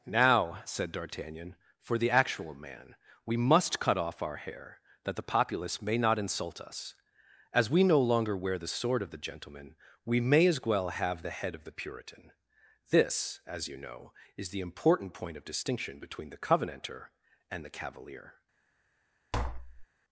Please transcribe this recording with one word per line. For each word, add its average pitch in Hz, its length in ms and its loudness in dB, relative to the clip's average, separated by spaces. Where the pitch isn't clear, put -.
"Now," 113 600 4
said 90 260 -4
D'Artagnan, 82 640 -8
"for 117 200 -2
the 117 100 2
actual 101 460 2
man. 67 400 -16
We 117 100 2
must 135 420 4
cut 98 200 2
off 85 240 -4
our 76 140 -4
hair, - 440 -14
that 98 120 -4
the - 60 -4
populace 98 580 0
may 107 160 0
not 113 220 4
insult 95 420 -4
us. - 360 -12
As 117 160 4
we 170 140 6
no 165 180 6
longer 117 340 2
wear 92 220 0
the 85 100 -6
sword 120 360 -2
of 82 80 -8
the 80 60 -12
gentleman 71 580 -12
we 120 160 2
may 143 280 6
as 156 160 2
well 98 260 2
have 90 320 -2
the 87 160 -6
head 92 160 -4
of 78 120 -16
the - 60 -12
Puritan. - 600 -12
This, - 560 2
as 85 220 -8
you 69 100 -10
know, 60 340 -12
is 98 140 -8
the 98 100 -4
important 92 540 2
point 82 240 -8
of 71 80 -12
distinction 71 540 -4
between 73 320 -10
the 87 120 -14
Covenanter 78 680 0
and 87 120 -8
the 73 60 -12
Cavalier." 65 720 -12